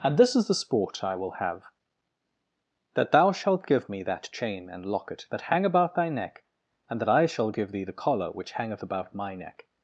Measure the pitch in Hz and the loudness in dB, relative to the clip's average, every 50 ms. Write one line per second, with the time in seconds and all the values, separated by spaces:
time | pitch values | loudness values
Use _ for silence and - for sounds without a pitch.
0 | - 139 147 170 247 247 - 247 208 - 185 - - _ - 110 95 - - - | 2 2 6 6 6 6 6 2 2 2 0 -2 0 _ 2 0 2 0 -4 -6
1 | - 95 95 92 95 92 - - 98 90 87 92 - - _ _ _ _ _ _ | -4 -4 -4 -4 -6 -6 -4 -4 -4 -4 -4 -6 -12 -20 _ _ _ _ _ _
2 | _ _ _ _ _ _ _ _ _ _ _ _ _ _ _ _ _ _ _ - | _ _ _ _ _ _ _ _ _ _ _ _ _ _ _ _ _ _ _ -2
3 | 127 - - 147 170 196 180 - - 202 190 165 - - 143 123 - - 101 98 | 2 6 6 6 6 6 2 0 0 0 0 0 2 2 2 2 2 -2 -10 -8
4 | 92 98 92 - - - - - 127 110 101 92 90 90 90 90 90 98 104 98 | -4 -4 -6 -6 -8 -14 -8 -6 -4 -4 -4 -6 -10 -12 -12 -10 -6 -4 -4 -4
5 | - - 85 - - _ - 107 - - 165 180 196 196 170 180 180 170 - 175 | -4 -6 -12 -12 -8 _ -8 -8 -2 0 0 2 2 2 4 4 2 2 0 -2
6 | 170 165 151 120 95 85 _ - _ _ _ _ _ _ _ _ _ _ 117 113 | -2 0 -2 -4 -4 -6 _ -18 _ _ _ _ _ _ _ _ _ _ -4 -2
7 | 113 113 110 147 165 160 - - 113 110 104 117 104 98 101 98 95 92 87 - | 2 4 4 4 4 2 2 0 -2 0 0 -2 -4 -2 -4 -6 -6 -6 -8 -4
8 | - 151 135 104 90 80 - - - - - - 117 113 107 - - 92 98 95 | -2 0 0 0 -2 -4 -6 -8 -10 -8 -6 -6 -6 -6 -6 -8 -6 -6 -6 -6
9 | 92 - - 101 101 98 95 92 85 78 - - - _ _ _ | -6 -8 -8 -8 -8 -8 -8 -10 -12 -14 -16 -20 -20 _ _ _